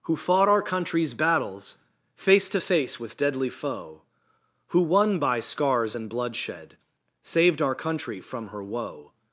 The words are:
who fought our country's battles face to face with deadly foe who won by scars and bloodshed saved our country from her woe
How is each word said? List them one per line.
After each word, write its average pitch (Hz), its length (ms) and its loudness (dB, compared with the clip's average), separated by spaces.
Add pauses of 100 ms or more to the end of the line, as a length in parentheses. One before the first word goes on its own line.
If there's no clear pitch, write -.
who 165 120 0
fought 190 340 2
our 208 120 4
country's 170 520 -2
battles 120 640 -2 (380)
face 196 340 4
to 190 120 0
face 151 400 0
with 117 160 -8
deadly 135 340 0
foe 92 520 -8 (680)
who 175 140 4
won 190 360 4
by 131 220 0
scars 120 560 0
and 113 140 -6
bloodshed 110 680 -6 (460)
saved 165 400 2
our 135 120 0
country 143 460 -4
from 113 280 -10
her 104 140 -10
woe 98 500 -8 (200)